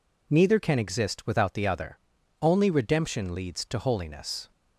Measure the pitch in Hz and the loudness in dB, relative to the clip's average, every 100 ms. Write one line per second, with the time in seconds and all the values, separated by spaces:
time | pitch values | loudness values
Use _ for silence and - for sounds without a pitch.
0 | _ _ _ 151 185 220 - 135 95 92 | _ _ _ 4 6 4 2 0 0 -2
1 | 101 - - 117 98 - 101 87 92 - | -4 -4 -2 0 0 0 -2 -2 -6 -14
2 | _ _ _ _ 156 190 202 151 110 156 | _ _ _ _ 2 4 4 2 2 0
3 | 160 127 92 90 92 85 - 113 131 110 | 0 -4 -4 -6 -6 -8 -6 -4 -2 -2
4 | 82 71 - - - _ _ | -4 -10 -10 -12 -12 _ _